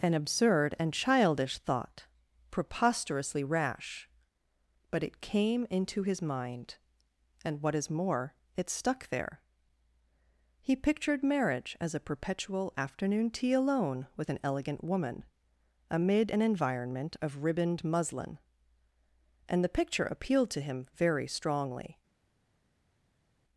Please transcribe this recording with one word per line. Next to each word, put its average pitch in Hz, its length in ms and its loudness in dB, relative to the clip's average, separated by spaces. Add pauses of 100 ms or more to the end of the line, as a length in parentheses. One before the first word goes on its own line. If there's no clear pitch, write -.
An 170 120 6
absurd 151 640 4
and 160 160 0
childish 165 640 4
thought, - 480 -4 (420)
preposterously 151 920 0
rash; 143 640 -2 (800)
but 165 140 0
it - 180 -10
came 226 480 2
into 185 320 0
his 190 220 -2
mind, 123 540 -6 (680)
and 147 160 -4
what 151 140 0
is 147 120 -2
more 156 460 -2 (220)
it 180 120 -2
stuck - 420 -2
there! - 340 -6 (1160)
He 262 160 2
pictured 294 460 0
marriage 262 580 0
as 160 140 -2
a 156 60 -2
perpetual 190 760 -4
afternoon 196 540 0
tea 247 240 0
alone 247 540 2 (100)
with 156 140 -4
an 147 120 -4
elegant 139 440 -4
woman, 170 400 -2 (680)
amid 196 400 2
an 208 140 2
environment 131 800 0
of 143 200 -6
ribboned 170 400 2
muslin. 160 540 -2 (1120)
And 180 160 4
the 180 140 0
picture 330 260 0
appealed 254 460 0
to 147 100 -4
him 131 240 -6 (100)
very 151 320 2
strongly. 139 720 -4 (1600)